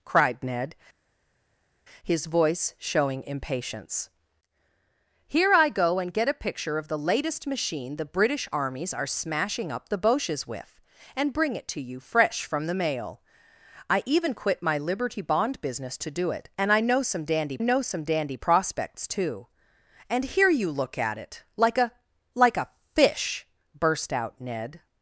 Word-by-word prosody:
cried 125 0 +4
Ned, 130 +4 -4 1.3
his 165 -2 -1
voice 165 +1 +2
showing 140 -4 0
impatience. 140 -3 -5 1.2
"Here 370 +6 +4
I 320 -4 +9
go 180 -6 +2
and 180 -1 -3
get 225 +5 +1
a 290 - +2
picture 165 - -4
of 155 0 -8
the 155 -1 -2
latest 290 - 0
machine 150 - -3
the 160 - -4
British 210 - +1
armies 140 +4 -2
are - - -3
smashing 165 +8 -2
up - - -8
the 205 - -2
Boches 235 +8 +1
with, - - -11 0.4
and 280 0 +1
bring 310 -5 +1
it - - -11
to 150 - -4
you 125 -1 -9
fresh 230 - +3
from 150 0 -3
the 175 - -1
mail 155 -9 -3 0.7
I 195 +1 +4
even 325 +1 +2
quit 195 -5 -2
my 155 -3 +2
Liberty 200 +8 -3
Bond 215 +10 0
business 130 -2 -5
to 155 - -5
do 175 +2 -1
it, - - -7
and 195 +2 +3
I 215 - +7
know 250 +4 +3
some 190 -10 -1
dandy 155 -3 -1
know 245 +3 +3
some 185 -10 -4
dandy 155 -4 -2
prospects, 175 +5 +1
too - - -3 0.6
and 250 +2 0
here 385 +8 +5
you 245 - +2
look 135 -4 -4
at 110 -1 -1
it - - -13
like 230 +2 +4
a 245 -2 +3 0.4
like 245 -1 +6
a - - -2 0.3
fish!" - - +3 0.3
burst 160 0 0
out 115 +2 -4
Ned. 125 +5 -8
170 Hz, 165 wpm, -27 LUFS, 145-235 Hz, 1.3 s, I